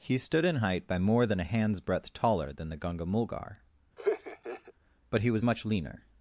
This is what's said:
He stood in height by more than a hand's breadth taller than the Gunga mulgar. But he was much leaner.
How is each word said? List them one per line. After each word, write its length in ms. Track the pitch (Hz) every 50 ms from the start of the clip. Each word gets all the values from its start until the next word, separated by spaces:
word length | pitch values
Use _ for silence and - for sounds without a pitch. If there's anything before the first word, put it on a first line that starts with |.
| -
He 140 | - 131
stood 280 | 127 - - - 160 165
in 100 | 180 165
height 320 | 127 110 95 92 87 -
by 100 | - 92
more 300 | 90 92 104 113 120 123
than 120 | 104 104 92
a 40 | 85
hand's 360 | - 117 113 107 107 104 90
breadth 320 | - - 92 80 - -
taller 400 | _ - - 117 110 85 73 71
than 180 | 71 - 82 80
the 80 | 80
Gunga 280 | 76 90 87 87 82 82
mulgar. 540 | 87 98 113 117 - - - - - 101 - _ _ _ _ _ _ _ - - - 415 - - - - - _ 117 120 - _ - _ _ _ _ _ _ _ _
But 140 | - 110 104
he 80 | 120
was 120 | 113 107
much 240 | 110 120 113 - -
leaner. 420 | 107 110 95 76 58 - - _ _ _ _